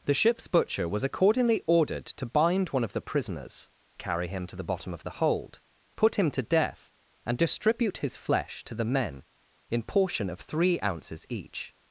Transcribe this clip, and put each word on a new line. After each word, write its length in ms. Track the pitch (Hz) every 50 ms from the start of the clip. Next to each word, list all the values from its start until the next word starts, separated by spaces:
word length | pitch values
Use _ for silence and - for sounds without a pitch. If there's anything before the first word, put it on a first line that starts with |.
| _
The 80 | - 139
ship's 340 | - - 226 233 - -
butcher 420 | - - 170 - - - - 90 85
was 140 | 92 104 123
accordingly 580 | 131 - - 180 202 220 254 247 233 226 - -
ordered 380 | - 170 170 156 117 78 71 -
to 180 | - - - 131
bind 440 | 117 - 147 160 170 180 190 190 160
one 140 | - 131 120
of 100 | 104 -
the 80 | 110
prisoners, 680 | - - - 147 123 - 90 76 64 - - - - _ _ _ _ _ _
carry 300 | - - 104 87 87 90
him 200 | 85 95 92 90
to 80 | 87 -
the 80 | 87 87
bottom 300 | 85 92 82 - 95 87
of 100 | 80 -
the 80 | -
hold, 480 | - - 165 156 117 82 62 - - - _ _ _ _ _ _ _
put 220 | - - 220 -
him 140 | - 185 151
to 100 | - -
death, 500 | 117 _ 170 160 139 73 - - - - _ _ _ _ _ _ _
and 120 | - 123
distribute 600 | 120 165 160 - - - 214 226 - 233 214 -
his 200 | - - 123 -
flesh 460 | - - - 139 95 73 - - - -
to 100 | - 117
the 120 | 110 113
men 380 | 110 131 135 120 82 69 67 - _ _ _ _ _ _ _ _ _
in 140 | 117 120 110
portion 460 | - - 202 190 180 - - 101 92
of 100 | - -
three 400 | - - - 156 175 185 175 -
ounces 440 | - 101 87 80 - - 82 80 - _
each. 440 | 123 104 78 - - - - - _ _ _ _